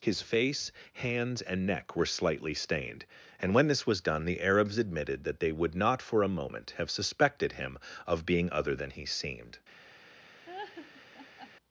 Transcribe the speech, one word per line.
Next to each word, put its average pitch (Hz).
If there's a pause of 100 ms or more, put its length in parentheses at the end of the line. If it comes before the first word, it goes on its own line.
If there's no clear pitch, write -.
His -
face, 127 (220)
hands, 120
and 92
neck -
were 82
slightly 78
stained, 62 (340)
and 92
when 143
this 143
was 104
done 78
the 87
Arabs 101
admitted 73
that 78
they 82
would 80
not 113
for 107
a 95
moment 64
have 82
suspected -
him 65 (300)
of 82
being 87
other 73
than 69
he 73
seemed. 58 (2000)